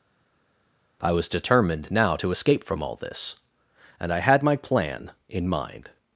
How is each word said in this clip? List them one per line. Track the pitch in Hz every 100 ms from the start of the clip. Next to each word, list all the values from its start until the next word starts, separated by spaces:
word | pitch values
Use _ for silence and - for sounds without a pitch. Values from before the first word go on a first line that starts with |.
| _ _ _ _ _ _ _ _ _ _
I | 90
was | 87 82
determined | 87 - 123 95 78 76
now | 104 104
to | 76 92
escape | 87 - 143
from | - 78
all | 69
this, | 57 - - - - _ _ _ _ - _
and | 85
I | 87
had | 107 139
my | 147
plan | 143 - 127 78 64 - _ _
in | 95 87
mind. | 80 58 53 - _ _